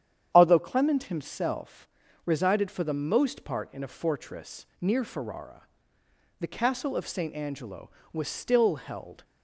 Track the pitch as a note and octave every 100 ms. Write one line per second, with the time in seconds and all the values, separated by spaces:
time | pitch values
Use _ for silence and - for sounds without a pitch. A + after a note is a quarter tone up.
0 | _ _ _ F3 E3+ E3+ - B3+ D4 C#4+
1 | - E3 - - E3 - - - - _
2 | _ _ - D#3 F#3 G3+ G3 - D3+ C#3+
3 | D3 A3 C#4+ - - B2 G#2+ C#3+ C#3 -
4 | E3 D3 - F2 - - - _ F3+ B3+
5 | A#3 D#3+ A2+ E2+ C2 A#1 _ _ _ _
6 | _ _ _ _ E3+ - A#3+ B3 C#4+ A3
7 | - - D#3+ D3+ D3 C#3 A#2 F#2 - -
8 | _ D#3+ D3 - - A#3+ A3 C#3+ - G#2
9 | F2+ - _ _